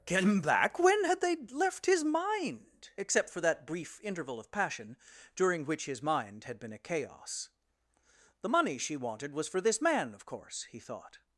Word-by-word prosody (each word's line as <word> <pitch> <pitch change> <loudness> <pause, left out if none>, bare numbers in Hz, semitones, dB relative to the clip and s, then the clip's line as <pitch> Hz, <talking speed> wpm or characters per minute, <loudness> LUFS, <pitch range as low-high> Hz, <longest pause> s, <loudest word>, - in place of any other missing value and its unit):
Came 190 +2 +4
back? 155 - +3
When 380 +2 +7
had 365 +2 +2
they 355 -2 +3 0.2
left 365 +7 0
his 365 -4 +5
mind, 325 - -2
except 195 0 +2
for 175 - -8
that 165 -2 +1
brief 160 -1 -8
interval 165 - -6
of 110 - -16
passion 165 - -3 0.4
during 180 -5 +2
which 155 0 -3
his 135 -2 -6
mind 110 -9 -2
had 120 - -10
been 115 -3 -12
a 105 - -15
chaos? 180 - -6 0.9
"The - - -4
money 340 -2 +3
she 155 - -3
wanted 125 +2 -7
was 155 +1 -3
for 185 - -1
this 220 +3 +2
man, 290 - +2
of 100 - -20
course!" - - -9
he - - -14
thought. - - -14
185 Hz, 185 wpm, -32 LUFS, -, 0.9 s, When